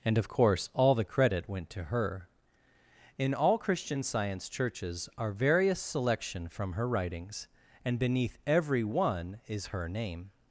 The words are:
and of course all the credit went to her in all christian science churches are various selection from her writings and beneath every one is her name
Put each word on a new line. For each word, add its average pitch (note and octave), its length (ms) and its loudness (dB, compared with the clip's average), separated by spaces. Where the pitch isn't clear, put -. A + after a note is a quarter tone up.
and A2+ 140 4
of G#2+ 100 2
course G#2 460 4
all C3 220 6
the A2+ 100 0
credit G#2 420 2
went F#2 240 -6
to F2+ 140 -8
her F#2+ 420 -4
in C3+ 160 0
all D#3 240 4
christian E3+ 440 -2
science G2+ 480 -2
churches F#2 580 -4
are A2+ 140 -2
various E3 480 2
selection A#2 680 -2
from F#2+ 260 -6
her A2+ 140 -2
writings F#2 600 -4
and B2 140 0
beneath B2 380 0
every D3 360 2
one G#2+ 540 -2
is G#2+ 200 -6
her F2 200 -4
name F#2 440 -6